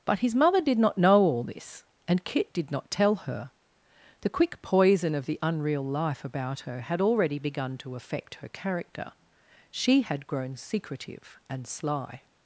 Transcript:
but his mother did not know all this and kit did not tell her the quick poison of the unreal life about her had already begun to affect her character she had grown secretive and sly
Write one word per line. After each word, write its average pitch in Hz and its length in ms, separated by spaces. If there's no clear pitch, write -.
but 202 140
his 226 160
mother 349 260
did 269 180
not 220 180
know 196 240
all 131 220
this - 400
and 180 160
kit - 300
did 156 180
not 135 200
tell 208 240
her 123 360
the - 80
quick - 320
poison 185 540
of 139 100
the 151 160
unreal 151 420
life 143 400
about 131 380
her 127 200
had 170 200
already 190 380
begun 139 400
to 127 160
affect - 400
her - 140
character - 640
she 269 300
had 143 260
grown 131 300
secretive - 840
and 131 160
sly 139 560